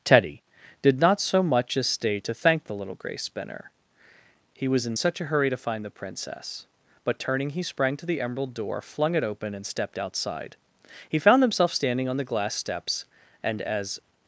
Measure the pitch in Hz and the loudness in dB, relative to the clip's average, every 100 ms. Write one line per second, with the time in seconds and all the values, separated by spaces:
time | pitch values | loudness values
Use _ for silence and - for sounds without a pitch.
0 | - 127 85 71 _ _ - - 139 131 | 8 6 6 -12 _ _ -20 2 4 6
1 | 165 202 - 190 180 123 123 139 123 - | 4 4 2 2 4 2 2 -2 -2 -2
2 | 113 101 - 113 165 160 - 101 98 - | -2 -2 -4 2 2 2 -4 -8 -8 -10
3 | - - - - 53 - - _ _ _ | -10 -8 -8 -10 -10 -12 -16 _ _ _
4 | - - _ _ _ - 135 131 117 110 | -20 -20 _ _ _ -6 0 2 0 -2
5 | 175 - 156 151 139 127 - 113 104 - | -2 -2 -2 0 0 -2 -4 -4 -8 -10
6 | 98 95 - - - - - _ _ _ | -12 -10 -10 -10 -12 -14 -16 _ _ _
7 | - 120 - 131 143 151 175 - 135 147 | -4 -2 -2 -2 -2 -4 -6 0 0 0
8 | 165 160 123 123 135 120 101 104 - - | -4 -2 -2 -4 -6 -4 -4 -6 -8 -2
9 | 151 170 117 104 107 101 101 - 104 92 | 0 2 0 -4 -6 -6 -6 -4 -4 -4
10 | 95 - 104 78 - - _ _ - - | -6 -4 -6 -6 -10 -16 _ _ -20 -20
11 | - 156 202 262 254 - 175 - 127 123 | -4 4 6 6 4 4 2 2 0 0
12 | 131 135 131 110 104 - - 87 - - | -2 -2 -2 -2 -2 -4 -6 -6 -4 -8
13 | - _ _ _ - 107 - 107 98 - | -8 _ _ _ -4 -2 -2 -4 -4 -10
14 | _ _ | _ _